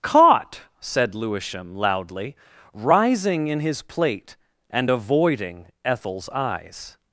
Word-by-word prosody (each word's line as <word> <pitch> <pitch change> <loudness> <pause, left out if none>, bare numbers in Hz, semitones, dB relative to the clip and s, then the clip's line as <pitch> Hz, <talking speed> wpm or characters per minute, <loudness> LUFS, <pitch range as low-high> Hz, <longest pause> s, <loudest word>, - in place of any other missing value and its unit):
"Caught!" 320 +3 +6 0.2
said 120 -5 -1
Lewisham 100 -4 -7
loudly, 95 +4 -3 0.4
rising 190 - +3
in 150 0 -2
his 150 -3 -3
plate - - -3 0.3
and 125 +1 -1
avoiding 125 - 0 0.2
Ethel's 95 -7 -4
eyes. - - -6
120 Hz, 100 wpm, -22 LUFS, 95-150 Hz, 0.4 s, Caught